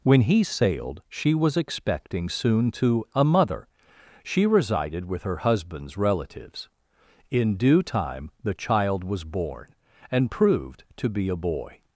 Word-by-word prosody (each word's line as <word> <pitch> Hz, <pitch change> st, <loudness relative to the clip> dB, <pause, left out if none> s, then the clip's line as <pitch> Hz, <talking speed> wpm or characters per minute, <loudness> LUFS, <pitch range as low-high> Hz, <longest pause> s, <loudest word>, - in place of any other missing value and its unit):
When 135 Hz, 0 st, +7 dB
he 205 Hz, -, +5 dB
sailed 185 Hz, -, -1 dB
she 150 Hz, +1 st, 0 dB
was 155 Hz, -2 st, +2 dB
expecting 95 Hz, -, -3 dB
soon 115 Hz, +4 st, +1 dB
to 115 Hz, -1 st, +1 dB
a 140 Hz, -, +4 dB
mother. 170 Hz, +6 st, +3 dB, 0.6 s
She 190 Hz, +2 st, +1 dB
resided 105 Hz, -, +1 dB
with 90 Hz, -1 st, -6 dB
her 95 Hz, -3 st, -4 dB
husband's 85 Hz, -11 st, -2 dB
relatives. 100 Hz, -3 st, -3 dB, 0.6 s
In 110 Hz, -4 st, +1 dB
due 140 Hz, -, +5 dB
time 75 Hz, -, -5 dB
the -, -, -2 dB
child 100 Hz, -4 st, 0 dB
was 95 Hz, -2 st, -5 dB
born, 80 Hz, -, -7 dB, 0.3 s
and 125 Hz, -1 st, +1 dB
proved 70 Hz, -, +1 dB
to 125 Hz, -, -2 dB
be 100 Hz, -3 st, -3 dB
a 90 Hz, -, -1 dB
boy. 85 Hz, -1 st, -6 dB
110 Hz, 145 wpm, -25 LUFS, 90-135 Hz, 0.6 s, When